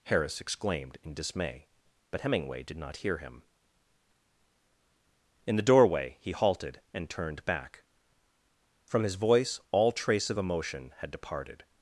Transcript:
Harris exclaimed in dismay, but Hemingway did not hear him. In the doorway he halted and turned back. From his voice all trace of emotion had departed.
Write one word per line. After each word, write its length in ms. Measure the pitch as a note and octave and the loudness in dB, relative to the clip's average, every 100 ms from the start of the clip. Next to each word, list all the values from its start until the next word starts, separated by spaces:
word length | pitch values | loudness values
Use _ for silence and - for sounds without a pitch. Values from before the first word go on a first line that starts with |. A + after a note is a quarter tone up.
Harris 380 | - F#2 D2 - | 2 0 0 -6
exclaimed 560 | - - G#2 D#2+ C2 - | -8 -4 -2 -2 -6 -14
in 100 | D#2+ | -12
dismay, 540 | D2 - F#2 D#2+ B1+ _ _ _ _ _ | -8 -6 -4 -6 -6 _ _ _ _ _
but 120 | - | -6
Hemingway 420 | C#3 A2 C2+ B1+ | -2 -2 -2 -8
did 140 | C2+ D#2+ | -10 -10
not 200 | C#2+ - | -10 -6
hear 200 | G2+ D#2+ | -4 -4
him. 260 | C#2 A#1+ _ _ _ _ _ _ _ _ _ _ _ _ _ _ _ _ _ _ _ _ - | -6 -16 _ _ _ _ _ _ _ _ _ _ _ _ _ _ _ _ _ _ _ _ -2
In 80 | |
the 60 | G#2+ | 0
doorway 560 | G#2+ C3 A2+ D#2 C2 - | 6 8 8 6 -4 -8
he 120 | - | -8
halted 500 | F2 G#2 F#2 C#2 - _ | 2 2 2 -6 -12 _
and 160 | F#2+ E2 | -8 -8
turned 340 | - D#2+ D2+ | -6 -6 -4
back. 380 | - E2 C2 - _ _ _ _ _ _ _ _ _ _ | -4 -4 -6 -20 _ _ _ _ _ _ _ _ _ _
From 180 | _ A#2 | _ 0
his 120 | G#2+ | 0
voice 440 | F#2+ A2 A#2+ C3 - _ | 0 4 4 4 -8 _
all 200 | G2 A2+ | 4 4
trace 380 | - - G#2 - | 2 0 0 0
of 100 | G#2+ | -2
emotion 540 | F#2 E2+ - C#2 B1+ - | 0 -2 -4 -8 -12 -12
had 120 | D#2 | -12
departed. 540 | - - D2 C2 - - _ | -10 -8 -8 -8 -16 -20 _